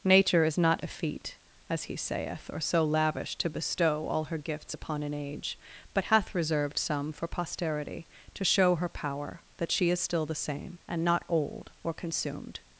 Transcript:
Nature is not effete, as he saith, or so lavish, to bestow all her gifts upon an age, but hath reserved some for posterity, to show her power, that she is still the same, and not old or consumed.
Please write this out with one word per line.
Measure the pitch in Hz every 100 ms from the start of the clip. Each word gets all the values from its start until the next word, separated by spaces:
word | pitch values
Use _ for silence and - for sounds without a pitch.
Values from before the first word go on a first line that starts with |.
Nature | 190 190 190 170
is | 160 165
not | 170 160
effete, | - - 156 - - - _ - -
as | 160
he | -
saith, | - - - 80 160 -
or | 165
so | - 170
lavish, | 156 156 156 - 156 -
to | 165
bestow | 151 - - 165 151 156
all | 156
her | 151 165
gifts | 147 151 -
upon | - - 151
an | 147
age, | 147 143 147 - - - - -
but | -
hath | - 220 -
reserved | 180 156 151 147 -
some | - 147 147
for | - 165
posterity, | - 175 - 165 151 147 175 - - -
to | -
show | 190 - 185
her | 170 175
power, | - 147 143 147 170 - -
that | 170
she | - 175
is | 175
still | - 170
the | 156
same, | 156 - 143 151 170 -
and | 165
not | 170 170 -
old | 165 143 - - -
or | 170
consumed. | - 165 - 147 - - - -